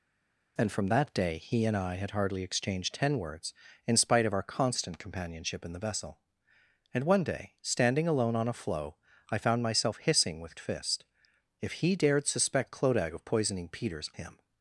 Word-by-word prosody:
And 105 - +2
from 100 0 -1
that 140 +8 +2
day 85 -5 0
he 115 +6 -1
and 110 -2 +1
I 90 -2 -3
had 100 +2 -6
hardly 100 -2 -1
exchanged 95 0 -2
ten 140 0 +1
words, 80 -5 -7 0.3
in 115 -1 +2
spite 115 +2 +7
of 110 - 0
our 95 - 0
constant 125 - -1
companionship 85 -2 -7
in 85 - -10
the 90 +4 -8
vessel; 105 -3 -5 0.8
and 125 - +1
one 190 +4 +5
day, 100 -9 -6
standing 130 +6 +3
alone 120 -8 +2
on 115 0 0
a 120 - -2
floe, 75 -8 -5 0.4
I - - +1
found 115 +1 +2
myself 115 -1 +2
hissing 90 - +4
with 80 -1 -14
fist: - - -2 0.6
'If - - -5
he 175 +5 +2
dared 145 -4 +3
suspect - - +2
Clodagh - - +1
of - - -13
poisoning 100 -6 -1
Peters, - - -6
him!' - - -14
105 Hz, 180 wpm, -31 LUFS, 90-125 Hz, 0.8 s, spite